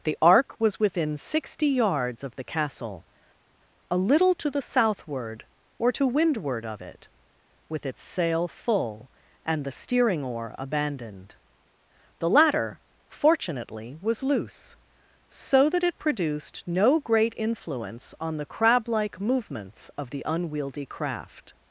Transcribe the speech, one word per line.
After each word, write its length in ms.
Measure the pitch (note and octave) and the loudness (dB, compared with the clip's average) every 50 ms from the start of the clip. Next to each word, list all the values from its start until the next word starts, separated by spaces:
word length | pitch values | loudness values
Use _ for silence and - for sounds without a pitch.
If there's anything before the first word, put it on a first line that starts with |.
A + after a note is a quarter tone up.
| _ | _
The 140 | D#3 D3+ _ | -4 0 _
Ark 360 | - E3+ F#3 A#3 C4+ - - | 8 8 10 8 6 2 -2
was 220 | _ A3+ G#3+ - - | _ 0 0 2 2
within 360 | G#3+ G3 - F#3 D#3 D3+ D3+ | 0 0 2 0 -2 0 -2
sixty 520 | D3 - - - D#4 - - - - D4+ | -4 -4 -2 -2 -2 -2 -4 -2 0 0
yards 560 | D4 C4+ B3+ A#3 G3 E3 C#3 B2 B2 A#2+ - - | 2 4 4 2 4 2 2 0 -2 -2 -6 -8
of 120 | B2+ - | -8 -8
the 80 | - B2+ | -8 -10
castle, 600 | - - D#3+ D3+ D3 - - B2+ A2 G2 E2 - _ _ _ _ _ _ _ _ _ _ _ _ _ _ _ _ _ | -4 -2 -2 -2 -2 -4 -8 -8 -8 -8 -10 -14 _ _ _ _ _ _ _ _ _ _ _ _ _ _ _ _ _
a 80 | F3+ | 0
little 380 | F3+ F#3 G3+ C#4 D#4+ F#4 F#4 F4+ | 0 4 4 4 6 6 4 2
to 160 | - - D4 | 2 -2 -2
the 100 | B3 C#4+ | -2 -2
southward, 880 | - - - C4 A3+ A3 G#3 - - - C#3+ C3 A#2+ A2 A2+ A2+ - _ _ _ _ _ _ _ | -4 0 0 2 2 2 0 -4 -6 -8 -6 -6 -6 -6 -10 -12 -16 _ _ _ _ _ _ _
or 120 | A#3 B3 | 0 0
to 140 | A#3 - C#4 | 2 2 0
windward 600 | B3+ A#3+ D4 E4 E4 C#4 A3+ D#3+ C#3+ B2+ A2+ A2+ | 2 2 2 2 2 2 0 -2 -2 -2 -2 -4
of 160 | A2+ G#2+ G2+ | -6 -8 -8
it, 260 | - F2 - - - - _ _ _ _ _ _ _ _ _ _ _ _ | -10 -14 -14 -16 -20 -20 _ _ _ _ _ _ _ _ _ _ _ _
with 160 | D#3+ D3+ - | -8 -4 -4
its 180 | C#3 B2 - - | -6 -8 -8 -14
sail 460 | - - - E3+ E3 E3 E3 F3 E3 | -6 -2 0 0 2 2 0 0 -2
full, 600 | - - - - A3+ F3+ C3 A2+ G#2 A2 C3+ - _ _ _ _ _ _ _ | -6 -6 0 2 2 2 2 -2 -4 -10 -16 -20 _ _ _ _ _ _ _
and 180 | - D#3+ D3+ C3+ | -2 -2 -2 -2
the 80 | C3+ | -6
steering 540 | - - - - B3 B3 B3 A3+ F#3 D3+ C#3 | -6 -8 -4 0 2 2 4 2 2 0 -2
oar 280 | B2+ A#2+ A#2 A2+ A2 A2+ - | -4 -4 -4 -6 -8 -8 -10
abandoned. 800 | C3+ C3+ D3+ D3 D3 D3 D3 B2+ A#2+ A2 G2 F#2+ F#2 F#2+ - _ _ _ _ _ _ _ _ _ _ _ _ _ _ _ _ _ | -6 -2 -2 -2 0 -2 -4 -6 -8 -10 -12 -14 -16 -18 -20 _ _ _ _ _ _ _ _ _ _ _ _ _ _ _ _ _
The 100 | D#3+ E3+ | 0 4
latter, 520 | F#3+ C#4 D#4+ D#4 B3+ C#3 A2+ G#2+ - - _ _ _ _ _ | 6 6 4 4 2 0 -2 -4 -6 -12 _ _ _ _ _
fortunately, 920 | _ - - - D4+ E4 - - - D3 B2+ A2+ - G#2+ A2 A2 A#2+ C#3 D#3+ | _ -8 2 4 4 4 4 0 -4 -4 -6 -6 -8 -8 -10 -10 -10 -12 -4
was 200 | F#3 G#3+ A3+ - | -2 -2 -2 0
loose, 540 | C4+ C4+ C#4+ A3+ B2 G#2 - - - - - _ _ _ _ _ _ _ _ _ _ _ | 0 0 0 0 0 -4 -10 -14 -14 -14 -16 _ _ _ _ _ _ _ _ _ _ _
so 400 | - - - - - C4 C#4 D4+ | -10 -6 -2 4 4 6 6 4
that 160 | D#4 F4+ F4+ | 2 2 0
it 120 | F4 - | 0 -2
produced 680 | _ - D#4 C4 - F3 D#3 D3 D3+ - - - - - | _ -2 -2 0 0 0 -2 -2 -4 -6 -8 -10 -10 -6
no 320 | F3 E3+ F3+ G3 A#3+ D4+ D#4+ | -4 0 4 4 4 4 2
great 340 | - - A3+ A3 A3 A#3 - | 2 2 2 2 2 2 0
influence 760 | - A3 A3 A#3 - - E3+ C#3+ B2 A2 G2 G#2+ A#2+ - - - _ | -4 -4 -4 -4 -4 -6 -6 -6 -4 -4 -6 -8 -10 -12 -12 -10 _
on 160 | E3 D#3+ D#3 | -6 -4 -4
the 100 | D3+ D3 | -4 -6
crab 440 | _ - - A3 A3+ A#3+ B3 A3+ A#3+ | _ -4 0 2 4 4 2 0 0
like 320 | A3+ G#3+ G#3 G#3 - - | -2 -2 -2 -4 -4 -4
movements 680 | G3 A3 C4 C4 G#3+ - C#3 A2 G2 G2 - - - - _ | -2 0 0 0 -2 -4 -8 -8 -8 -10 -12 -14 -14 -10 _
of 120 | - C#3 A#2+ | -8 -8 -6
the 140 | - C#3 - | -6 -6 -2
unwieldy 600 | - D#3+ E3+ F3 D#3 D3 D3 C#3 C#3 - D3 C#3+ | -2 -2 -2 -2 -2 -4 -4 -4 -4 -6 -8 -10
craft. 680 | _ - - D3+ C#3 B2 F#2+ - - - - _ - - _ _ _ | _ -6 -6 -4 -4 -4 -6 -8 -12 -18 -20 _ -20 -20 _ _ _